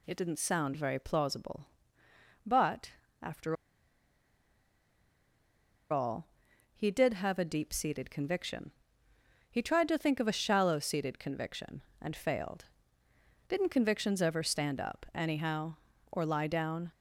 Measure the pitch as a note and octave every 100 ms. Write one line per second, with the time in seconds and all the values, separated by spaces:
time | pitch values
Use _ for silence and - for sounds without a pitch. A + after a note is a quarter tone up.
0 | - F#3 F3 D3+ - F3 C#3+ D3+ C#3+ C3+
1 | - D#3+ C#3 B2+ - - - _ _ _
2 | _ - - _ G#3+ B3+ E3+ - - -
3 | _ _ - D#3 D#3+ D#3+ _ _ _ _
4 | _ _ _ _ _ _ _ _ _ _
5 | _ _ _ _ _ _ _ _ _ D3
6 | A#2+ A2 - _ _ _ _ _ G#3+ G3
7 | B3+ G3 G3 F#3 E3+ D3+ D3+ - D#3 C#3+
8 | B2+ - C#3+ F3+ - - - _ _ _
9 | _ _ _ _ _ A#3+ - E4 D#4+ D#4+
10 | D4+ C4+ A3 - - G3 F#3 D3+ - D3+
11 | C3+ - - C3+ A#2+ - - D3 - -
12 | D#3+ D#3 - C3 D2 - - _ _ _
13 | _ _ _ _ _ G4 F#4 C4+ G#3+ G#3
14 | G#3+ G3 E3 D#3+ D#3+ - D3 C3+ - -
15 | - - D#3+ D#3 D#3+ D#3 D#3+ D#3 _ _
16 | _ F3+ D#3+ D3+ D#3 E3 D#3+ E3 E3+ _